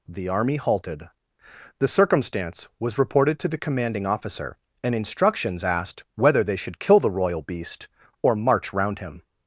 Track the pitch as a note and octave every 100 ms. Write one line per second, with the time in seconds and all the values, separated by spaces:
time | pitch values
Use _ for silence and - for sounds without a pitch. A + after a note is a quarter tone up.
0 | - F2 F#2 F#2+ A#2+ D3 C3 G2+ F2+ D2+
1 | E2 _ _ _ - - - _ C3+ -
2 | F#3+ E3 A#2+ G2+ F2 - - _ A#2 A2
3 | C3+ C#3+ C#3 D3+ E3 D3 - C3 A#2+ G#2+
4 | G2 G#2+ G#2+ - C#2+ - _ _ B2 A#2
5 | G#2 - G3 G#3 G#2 F2+ F#2+ F2 F2+ -
6 | _ - C3+ C3+ G2+ F#2+ - - - G3+
7 | B2 F#2 F#2 E2+ D2 F2 E2 - - _
8 | _ _ C3 G#2+ A#2+ G#2+ - G2 G2+ G2
9 | F#2 D#2 _ _